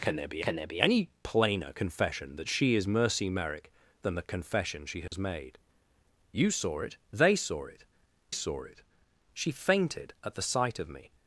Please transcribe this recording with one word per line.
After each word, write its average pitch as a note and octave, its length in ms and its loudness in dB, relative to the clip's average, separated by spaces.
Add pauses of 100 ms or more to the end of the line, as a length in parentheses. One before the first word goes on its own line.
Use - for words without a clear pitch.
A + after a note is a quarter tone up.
Can - 140 0
there D2 120 -6
be D#2 160 -6
can - 140 0
there D#2 120 -6
be E2 160 -2
any G#3+ 280 6 (160)
plainer G2+ 480 2
confession E2+ 640 -2
that D#2+ 120 -6
she B2+ 280 4
is G2 100 2
Mercy A2 420 2
Merrick E2 440 -4 (300)
than F#2+ 120 -2
the E2+ 160 -6
confession F2+ 560 -4
she F2 140 -8
has E2 180 -8
made? E2 400 -6 (720)
You G3 220 2
saw D#2 300 -4
it; - 140 -10 (160)
they A2+ 220 6
saw D2+ 320 -4
it - 180 -18 (460)
saw C#2 340 -4
it. - 180 -18 (540)
She - 160 -2
fainted - 640 0 (100)
at - 80 -6
the - 80 -6
sight B2 380 0
of D#2 100 -6
me." C2+ 220 -14 (140)